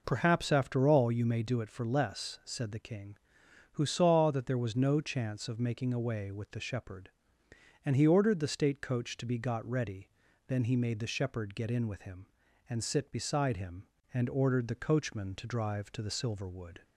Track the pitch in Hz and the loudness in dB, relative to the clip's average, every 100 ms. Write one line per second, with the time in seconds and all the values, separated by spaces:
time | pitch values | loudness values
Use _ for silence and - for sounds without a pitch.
0 | - 127 170 170 - 147 - 131 139 151 | -2 2 4 2 4 2 2 2 6 6
1 | 120 117 117 117 113 123 110 - 117 139 | 6 2 2 0 0 -2 -2 -6 0 0
2 | 113 - - - - - 113 107 - 104 | 0 -4 -10 -12 -12 -8 -6 -8 -10 -12
3 | 101 104 _ _ _ - - - 143 - | -12 -18 _ _ _ -20 -12 -2 -2 4
4 | 175 165 156 135 123 127 120 113 135 147 | 6 8 6 2 -2 -2 0 2 4 2
5 | - - 113 104 - 113 120 117 127 120 | 0 -4 -4 -6 -8 -2 -2 0 -2 0
6 | 117 110 98 101 101 110 - 120 - 92 | -2 -2 -4 -8 -8 -10 -6 -6 -8 -16
7 | 95 _ _ _ _ - - _ 151 135 | -16 _ _ _ _ -20 -20 _ 0 6
8 | 151 185 208 190 147 - 147 135 - 123 | 8 8 6 2 -2 0 0 0 -2 -4
9 | 120 - 117 120 123 113 113 127 110 92 | -4 -8 -4 -2 -2 -4 -2 -2 -2 -8
10 | - _ _ _ - 127 120 127 120 113 | -16 _ _ _ -2 0 2 2 2 -2
11 | 113 - 139 117 107 101 113 120 113 95 | -4 -4 -4 -4 -8 -6 -4 -2 -2 -6
12 | 101 90 98 _ _ _ _ 117 - 147 | -12 -16 -18 _ _ _ _ -6 -2 -2
13 | - 120 - 147 139 95 92 90 - _ | -2 -8 -2 0 0 -2 -6 -10 -16 _
14 | _ 123 120 139 135 127 117 120 - 156 | _ -2 0 2 2 2 0 -4 2 2
15 | - 110 98 95 113 120 107 104 101 - | 0 -8 -8 -8 -6 -4 -2 -4 -6 -8
16 | 104 - 127 101 95 92 87 87 _ | -6 -4 -4 -4 -8 -10 -14 -18 _